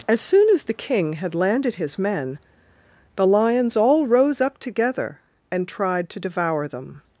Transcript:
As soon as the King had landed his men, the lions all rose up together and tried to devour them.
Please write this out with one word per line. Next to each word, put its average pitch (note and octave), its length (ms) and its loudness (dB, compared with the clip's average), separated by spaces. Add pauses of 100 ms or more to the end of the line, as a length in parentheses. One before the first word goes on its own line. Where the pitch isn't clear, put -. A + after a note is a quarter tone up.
As A3+ 120 2
soon G4+ 340 4
as D#4+ 100 0
the A3 100 -6
King F3+ 400 -2
had D#3+ 220 -6
landed G#3+ 400 0
his E3 220 -6
men, D#3 420 -4 (760)
the F#3+ 120 2
lions A#3 500 2
all C#4 300 4
rose B3+ 340 2
up C4 160 -2
together A3 640 -4 (320)
and F3+ 160 -2
tried F3+ 420 -4
to - 100 -12
devour E3 480 -2
them. C3+ 340 -12 (200)